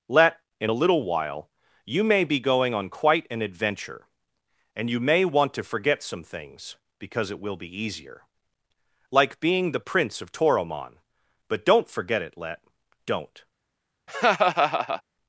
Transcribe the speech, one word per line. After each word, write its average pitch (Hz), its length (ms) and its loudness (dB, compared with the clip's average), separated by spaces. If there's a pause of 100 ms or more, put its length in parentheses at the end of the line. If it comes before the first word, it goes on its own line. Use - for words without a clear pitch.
"Let, 160 300 4 (220)
in 110 120 0
a 113 40 2
little 156 300 2
while, 78 460 -4 (360)
you 151 180 -2
may 202 220 4
be 143 140 0
going 127 340 2
on 98 180 -4
quite 156 420 0
an 113 120 -4
adventure, 95 640 -6 (680)
and 117 160 -4
you 120 100 -2
may 160 240 2
want 143 300 2
to 107 80 -6
forget 139 400 -2
some 90 200 -10
things, 76 540 -14 (220)
because 104 320 -6
it 85 100 -10
will 101 160 -8
be 90 260 -12
easier. 80 400 -10 (880)
Like 139 300 2
being 180 320 0
the 127 80 -4
prince - 420 -2
of 95 100 -14
Toromon. 82 640 0 (520)
But 104 180 -4
don't 226 240 4
forget 95 320 -2
it, 80 160 -12
Let. 82 220 -10 (460)
Don't." - 400 -6 (1800)